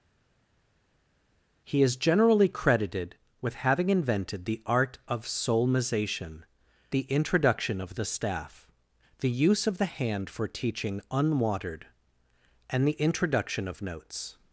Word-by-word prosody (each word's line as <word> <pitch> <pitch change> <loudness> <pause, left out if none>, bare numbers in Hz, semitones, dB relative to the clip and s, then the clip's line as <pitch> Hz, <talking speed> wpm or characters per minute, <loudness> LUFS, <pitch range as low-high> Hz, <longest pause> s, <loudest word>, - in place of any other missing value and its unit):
He 140 - +1
is 130 -2 +4
generally 200 - +6
credited 105 - 0 0.2
with - - -4
having 135 +8 +2
invented 110 - 0
the 110 +2 -4
art 125 +2 +2
of 120 -2 -4
solmization, 115 -9 0 0.5
the 135 - +1
introduction 135 - +1
of 95 0 -9
the - - -4
staff, - - -5 0.5
the 130 - +1
use 175 - +3
of 205 -4 0
the 200 - +2
hand 110 - -4
for 110 - -4
teaching 110 -3 -4
unwatered, 115 - -1 0.8
and 130 +2 +1
the 150 0 0
introduction 150 - 0
of 90 - -8
notes. 90 -6 -8
125 Hz, 120 wpm, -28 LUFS, 105-150 Hz, 0.8 s, generally